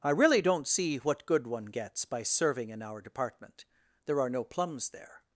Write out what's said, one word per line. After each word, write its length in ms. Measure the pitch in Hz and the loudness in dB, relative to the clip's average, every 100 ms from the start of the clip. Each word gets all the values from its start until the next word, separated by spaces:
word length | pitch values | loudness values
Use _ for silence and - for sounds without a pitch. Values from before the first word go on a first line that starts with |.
I 60 | 143 | 2
really 320 | 147 311 254 | 6 6 6
don't 260 | 175 180 135 | 4 2 0
see 300 | - 175 139 | 0 0 0
what 300 | 151 143 - | 0 0 2
good 180 | 160 | 0
one 200 | 120 117 | 2 -6
gets 400 | 104 113 101 - | -6 -8 -8 -8
by 180 | - 123 | -6 -6
serving 460 | 113 - 160 127 110 | -2 0 0 0 -6
in 120 | 110 | -8
our 200 | 110 107 | -10 -10
department. 640 | 98 - 123 _ 104 - - _ _ _ - | -10 -4 -4 _ -20 -20 -20 _ _ _ -2
There 120 | 143 | 0
are 120 | 127 | 0
no 120 | 127 | -2
plums 460 | 113 - 175 139 - | -4 -4 -4 -4 -10
there. 320 | - - - _ | -12 -18 -20 _